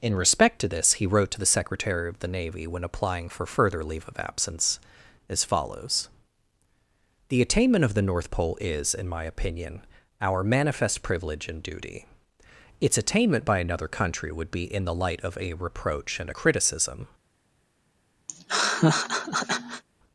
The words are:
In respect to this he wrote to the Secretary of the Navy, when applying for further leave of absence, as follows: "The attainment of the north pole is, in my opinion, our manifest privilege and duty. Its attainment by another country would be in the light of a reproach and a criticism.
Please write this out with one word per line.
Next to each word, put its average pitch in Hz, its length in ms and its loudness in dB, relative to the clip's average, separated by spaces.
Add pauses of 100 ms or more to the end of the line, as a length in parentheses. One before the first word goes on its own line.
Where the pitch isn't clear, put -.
In 113 140 2
respect 143 440 4
to - 80 0
this 82 260 2
he - 120 2
wrote 98 260 4
to - 80 -8
the 95 60 -2
Secretary 90 640 0
of 85 100 -12
the - 80 -4
Navy, 85 380 -6
when 87 180 -6
applying 87 460 -4
for - 160 -6
further 90 380 2
leave 78 240 -6
of - 100 -12
absence, - 640 -2 (500)
as - 140 0
follows: - 680 -2 (1200)
"The 127 100 4
attainment 214 460 6
of 107 80 0
the 104 80 4
north 90 300 0
pole 85 280 0
is, 76 360 -2
in 92 120 -6
my 82 180 -6
opinion, 82 600 -6 (340)
our 95 240 2
manifest 127 600 2
privilege 85 440 -2
and 80 140 -8
duty. - 460 -12 (720)
Its - 180 4
attainment 190 480 4
by 101 140 4
another 85 280 0
country 80 440 -2
would 80 180 -6
be 87 140 -2
in 98 220 -2
the 85 140 -2
light 87 240 -2
of - 140 -4
a 90 160 -4
reproach 80 680 -4
and - 120 -8
a - 80 -10
criticism. - 760 -6 (3000)